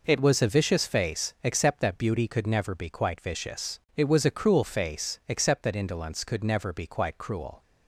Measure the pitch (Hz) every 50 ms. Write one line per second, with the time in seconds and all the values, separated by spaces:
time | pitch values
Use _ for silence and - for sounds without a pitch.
0 | _ - 151 139 135 143 135 - 127 107 104 151 156 - 190 170 - - - 113
1 | 90 80 - - - - - _ - 127 - - - 147 - _ - 104 92 _
2 | 117 110 113 123 117 107 - 120 101 110 110 110 98 - 95 - 90 80 - -
3 | 117 90 85 - - 92 82 - - - - - - - - - _ _ _ -
4 | 151 139 156 151 - 139 - - - 214 196 151 110 - - 110 90 80 78 -
5 | - - - - _ - 123 - - - 143 - - 110 92 104 101 92 92 82
6 | 82 78 80 - - - 127 107 107 110 110 104 - 98 82 - 85 - - -
7 | 95 82 - _ - - 110 85 71 60 - - _ _ _ _ _